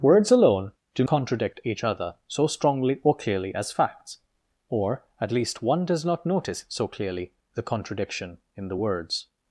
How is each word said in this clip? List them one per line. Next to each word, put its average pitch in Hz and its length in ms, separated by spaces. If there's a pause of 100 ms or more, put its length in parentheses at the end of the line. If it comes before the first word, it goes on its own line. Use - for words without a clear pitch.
Words 190 300
alone 113 400 (240)
do 127 100
contradict 120 580
each 110 200
other 92 320 (100)
so 151 220
strongly 135 560
or 147 100
clearly 95 400
as 101 160
facts, - 480 (520)
or 107 340 (160)
at 104 100
least 117 320
one 156 240
does 165 180
not 170 220
notice 165 420
so 107 200
clearly 90 440 (220)
the 113 80
contradiction 98 760 (180)
in 98 140
the 90 60
words. 92 520 (240)